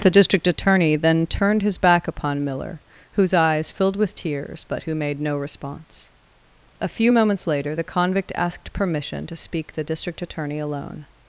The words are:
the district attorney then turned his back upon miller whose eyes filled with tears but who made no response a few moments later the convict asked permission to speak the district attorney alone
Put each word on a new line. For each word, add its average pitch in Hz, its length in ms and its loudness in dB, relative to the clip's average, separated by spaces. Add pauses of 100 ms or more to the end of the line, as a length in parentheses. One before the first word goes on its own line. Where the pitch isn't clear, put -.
the 196 80 6
district 190 380 4
attorney 175 480 2
then 165 320 2
turned 208 340 2
his 196 160 0
back 175 300 4
upon 143 360 -4
miller 135 380 -6 (300)
whose 185 240 2
eyes 160 360 2
filled 196 240 2
with 196 220 -2
tears 143 540 -6
but - 160 -4
who 160 100 -2
made 147 260 -2
no 147 160 0
response - 760 -10 (680)
a 185 60 -2
few 226 240 2
moments 220 380 4
later 147 280 0
the 160 120 -4
convict 185 500 0
asked - 380 -4
permission 151 540 -2
to 160 100 -10
speak - 380 -6
the 156 100 -4
district - 360 -6
attorney 151 380 -6
alone 147 460 -6 (240)